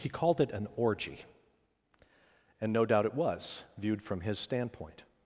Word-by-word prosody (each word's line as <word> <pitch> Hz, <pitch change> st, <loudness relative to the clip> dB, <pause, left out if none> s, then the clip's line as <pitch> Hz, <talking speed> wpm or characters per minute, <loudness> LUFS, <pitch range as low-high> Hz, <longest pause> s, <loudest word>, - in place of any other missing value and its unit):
He 145 Hz, -, -3 dB
called 165 Hz, +3 st, +3 dB
it 145 Hz, -, +4 dB
an 105 Hz, 0 st, -5 dB
orgy. 115 Hz, -3 st, 0 dB, 1.3 s
And 110 Hz, 0 st, -1 dB
no 115 Hz, 0 st, +5 dB
doubt 105 Hz, 0 st, +5 dB
it 110 Hz, -, 0 dB
was, -, -, -1 dB
viewed 105 Hz, 0 st, -1 dB
from 100 Hz, -3 st, -5 dB
his 105 Hz, +2 st, -2 dB
standpoint. 120 Hz, +3 st, -4 dB
110 Hz, 160 wpm, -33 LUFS, 105-125 Hz, 1.3 s, no